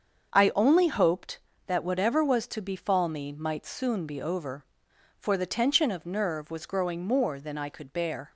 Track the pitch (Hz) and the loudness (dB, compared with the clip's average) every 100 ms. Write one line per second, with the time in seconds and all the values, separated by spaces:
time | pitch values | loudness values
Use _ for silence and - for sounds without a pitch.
0 | _ _ _ - 202 - 240 330 349 208 | _ _ _ 4 4 4 6 6 4 4
1 | 170 180 - - _ _ - 180 165 180 | 2 2 -6 -18 _ _ -4 -2 -2 0
2 | 208 285 294 247 - - 190 190 - 185 | 2 2 2 0 -2 -8 -6 -6 0 2
3 | 175 156 143 147 156 156 - - 254 214 | 2 -2 -6 -6 -4 -4 -8 -4 -2 -2
4 | 156 143 151 180 147 139 _ _ _ _ | -4 -4 -4 -4 -6 -10 _ _ _ _
5 | _ _ - 196 180 - 247 - 285 180 | _ _ -2 0 0 0 2 2 0 -2
6 | 170 202 196 156 151 160 - 196 180 170 | -4 -2 -2 -2 -6 -10 -4 -2 0 -2
7 | 185 269 202 139 151 147 143 - 135 175 | 0 0 0 -2 -6 -6 -6 -8 -8 -4
8 | 170 127 147 | -2 -4 -8